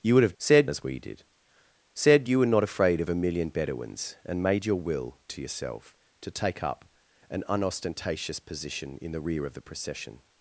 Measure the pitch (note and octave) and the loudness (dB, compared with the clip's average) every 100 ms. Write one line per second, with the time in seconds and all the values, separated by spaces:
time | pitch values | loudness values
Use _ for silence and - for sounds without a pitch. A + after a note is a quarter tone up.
0 | A2+ B2+ A2 - - D3+ C#3 C#2+ C2+ C2 | 6 6 6 0 6 6 6 -4 -6 -8
1 | - - _ _ _ _ _ _ _ - | -10 -16 _ _ _ _ _ _ _ 2
2 | D3 D3 B2 C3 A#2+ A2 G#2 - F#2 E2+ | 6 6 6 4 6 4 2 2 2 4
3 | E2 F2 F2+ E2+ D#2+ D#2+ D2 B1+ A1+ G#1 | 0 0 0 0 -2 -2 -4 -6 -8 -10
4 | - - - F2+ F#2 G2+ G#2+ F#2+ E2+ D2 | -14 -14 -8 -2 0 0 0 -2 -2 -4
5 | B1 - - - C2+ - C2 A1 - _ | -6 -14 -16 -12 -10 -8 -8 -8 -14 _
6 | _ _ - - G2+ - D2+ - - _ | _ _ -14 -4 -4 -2 -6 -6 -14 _
7 | _ _ _ F#2+ - G2+ F#2+ - F2+ D#2+ | _ _ _ -8 -2 0 0 -2 -8 -6
8 | - D#2+ - D2+ - D2+ D2+ - C#2 C2+ | -6 -6 -6 -10 -10 -12 -10 -10 -10 -12
9 | E2+ D#2+ D#2 D#2+ C#2+ B1+ - - - C#2+ | -8 -6 -4 -4 -4 -10 -14 -10 -10 -10
10 | A#1 A#1+ _ _ | -12 -18 _ _